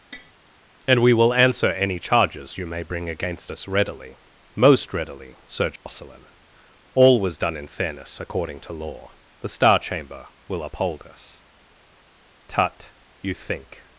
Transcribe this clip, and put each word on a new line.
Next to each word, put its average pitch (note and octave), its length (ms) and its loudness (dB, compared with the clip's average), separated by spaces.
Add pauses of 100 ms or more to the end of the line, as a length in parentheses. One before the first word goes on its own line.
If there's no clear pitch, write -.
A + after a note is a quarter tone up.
(880)
"And B2+ 140 4
we B2 120 6
will A#2 200 4
answer B2 380 4
any F#2 280 -2
charges E2 580 0
you F2+ 80 -6
may E2 160 -6
bring E2+ 280 -6
against E2+ 420 -6
us - 180 -8
readily D2 480 -4 (400)
most B2 360 4
readily, C#2 460 -8 (100)
Sir E2+ 220 -2
Jocelyn. - 560 -14 (680)
All B2+ 280 8
was F2+ 160 -2
done E2 180 -2
in D2 120 -10
fairness D2 520 -6
according E2 420 -6
to - 120 -12
law. D2+ 380 -10 (280)
The - 80 -8
Star G#2+ 320 4
Chamber C#2 460 -8 (220)
will F2 160 -4
uphold D#2+ 400 -6
us." - 400 -18 (1040)
"Tut! - 440 -2 (300)
you F#2+ 120 -2
think - 520 -10 (140)